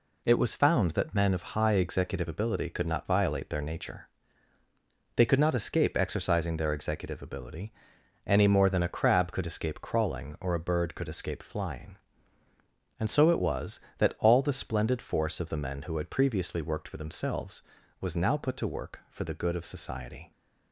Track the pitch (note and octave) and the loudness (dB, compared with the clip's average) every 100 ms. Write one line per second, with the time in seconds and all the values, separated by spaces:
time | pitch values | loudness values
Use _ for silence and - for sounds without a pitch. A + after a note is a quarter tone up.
0 | _ _ - A#2 A#2 - D3 E3 F2+ - | _ _ 2 4 4 2 2 4 2 0
1 | - G2+ G2+ F#2 - A2 A2 G2+ F2+ - | 0 2 2 0 -2 0 2 2 2 0
2 | F2+ E2+ E2+ D#2+ A#2 G2 D#2+ - E2 E2 | 0 -2 -4 -2 -2 -2 -4 -2 -2 -2
3 | - F#2+ F2+ C#2+ - D2+ D2 E2 - - | 0 2 2 -2 -4 -4 -4 -6 -8 -12
4 | - _ _ _ _ _ _ _ _ _ | -16 _ _ _ _ _ _ _ _ _
5 | _ - A#2 C3 D3+ C3 - D#3+ A2+ - | _ 2 4 6 4 2 0 0 0 0
6 | F#2 G2+ - E2+ E2 D#2+ D#2 D2+ - D#2 | -2 -2 2 2 2 -2 -2 -2 -2 -4
7 | D2+ D2 - C2+ A#1+ D#2 G#2 _ - _ | -6 -8 -8 -8 -8 -10 -10 _ -20 _
8 | _ _ - G2+ G2+ G2 G2 F#2 F2 - | _ _ 2 4 6 6 6 4 0 0
9 | B2+ F#2+ F2 - E2+ - D#2+ - - A2+ | 2 4 2 -2 -4 -4 -4 -6 -4 -2
10 | G#2 C2 C#2 D2+ F#2 E2+ E2 F2 E2+ - | 0 -4 -8 -6 -2 -2 0 0 0 -4
11 | D#2+ - - C#2+ - G#2 F#2 B1 - F2+ | -6 -4 -4 -8 -8 -6 -4 -6 -12 -18
12 | _ _ _ _ _ _ _ _ _ _ | _ _ _ _ _ _ _ _ _ _
13 | A2 - D#3+ - F2 C2+ E2 - - - | 0 6 6 4 0 0 -4 -10 -16 0
14 | G#2+ - A2 B2 C#3 C3 - G#2+ A2 - | 0 4 4 6 2 -4 -2 0 0 -2
15 | - E2 D#2 - D#2 D2+ C2+ C#2 C2+ D#2+ | -2 -2 0 -2 -4 -2 -4 -6 -4 -4
16 | D#2 - C3+ G#2+ E2 F2 D#2+ D#2 - D2 | -4 0 0 0 -2 -4 -4 -4 -6 -10
17 | D#2 - C#3 D#2 F#2+ - - _ _ _ | -6 -4 -2 -4 -4 -8 -10 _ _ _
18 | F#2 D#2+ F#2+ D3 C3+ - G2+ C2+ - - | -4 0 0 0 -2 -4 -4 -4 -8 -14
19 | _ - E2 D#2+ F2 E2+ - - - C2 | _ -8 -6 -2 -2 -2 -4 -4 -4 -6
20 | A#1+ C2 E2 _ _ _ _ | -8 -14 -18 _ _ _ _